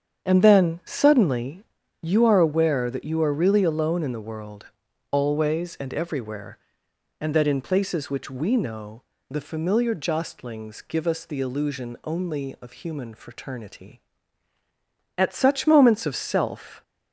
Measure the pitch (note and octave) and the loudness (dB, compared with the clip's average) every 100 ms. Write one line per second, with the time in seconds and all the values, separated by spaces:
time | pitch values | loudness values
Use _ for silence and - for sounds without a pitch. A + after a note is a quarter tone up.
0 | _ _ F3+ F#3 G#3 G3+ F3 E3 - - | _ _ 2 6 8 8 4 -2 -12 2
1 | C#4+ C#4+ E3+ B2 B2 F3 _ _ _ _ | 4 6 4 0 -4 -10 _ _ _ _
2 | D#3+ G#3 A#3 G3+ D#3+ D#3 D#3+ C3+ B2 B2+ | 0 2 4 4 4 2 2 2 -2 -4
3 | D3+ D#3+ D3+ C#3+ F3+ G#3 F3+ D#3 D#3 F3 | -4 -2 0 2 2 4 2 0 -2 -2
4 | D3 A#2 G#2+ A2 G#2+ G#2 - _ _ _ | -2 -6 -8 -10 -10 -14 -18 _ _ _
5 | _ C#3+ C#3+ D3 D3+ D#3+ F3 - C3+ - | _ 0 2 2 0 0 -4 -8 -6 -6
6 | E3+ D3 A2 G#2 G#2 G#2+ _ _ _ _ | -4 -4 -6 -10 -10 -16 _ _ _ _
7 | _ _ D#3 D3+ D3 C#3 - F#3 G3 E3 | _ _ -2 0 2 0 0 -2 0 -6
8 | - C#3 - B2+ E3+ B3 C3 A2 G#2 A2+ | -4 -6 -6 -6 -2 0 -2 -6 -12 -16
9 | _ _ _ D3 - D#3+ E3 A3 A#3+ F#3+ | _ _ _ -8 -6 -6 0 0 0 -4
10 | D#3 D#3 E3 - B2 A2 A2 G#2+ - D#3+ | -2 -4 -4 -10 -10 -10 -10 -14 -6 -2
11 | E3 D#3+ - C#3 C3 C3+ D3 C3+ A#2+ A#2+ | -2 -4 -6 -4 -4 -2 -4 -4 -8 -8
12 | - E3+ F3+ D3 C#3 - A#2+ - E3+ D#3 | -6 -4 -4 -4 -6 -10 -16 -10 -8 -8
13 | A#2 A2 - - - B2 G#2 - F#2+ A#2 | -10 -12 -18 -14 -10 -10 -10 -16 -20 -20
14 | _ _ _ _ _ _ _ _ _ _ | _ _ _ _ _ _ _ _ _ _
15 | _ - F#3 - C4 C#4+ - D4+ B3+ G#3+ | _ -2 -2 2 2 2 4 8 8 4
16 | D3 - - F#3 A#2 A2 - - _ _ | -2 -6 -4 -2 -2 -6 -16 -20 _ _
17 | _ | _